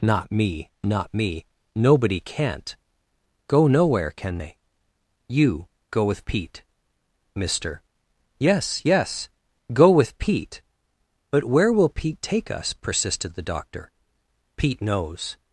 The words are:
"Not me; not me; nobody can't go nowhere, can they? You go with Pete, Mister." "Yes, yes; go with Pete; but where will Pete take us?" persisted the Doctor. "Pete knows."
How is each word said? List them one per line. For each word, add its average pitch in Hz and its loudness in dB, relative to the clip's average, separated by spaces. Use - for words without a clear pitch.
"Not 107 0
me; 101 -2
not 101 -2
me; 95 -4
nobody 113 4
can't - -8
go 151 4
nowhere, 131 2
can 90 -8
they? 80 -12
You 120 0
go 110 0
with 101 -2
Pete, - -6
Mister." 87 -6
"Yes, 175 0
yes; - 0
go 156 8
with 147 2
Pete; - -4
but 143 2
where 180 4
will 190 4
Pete - -6
take - -4
us?" - -6
persisted - -4
the 85 -8
Doctor. 80 -8
"Pete 139 -2
knows." 92 -4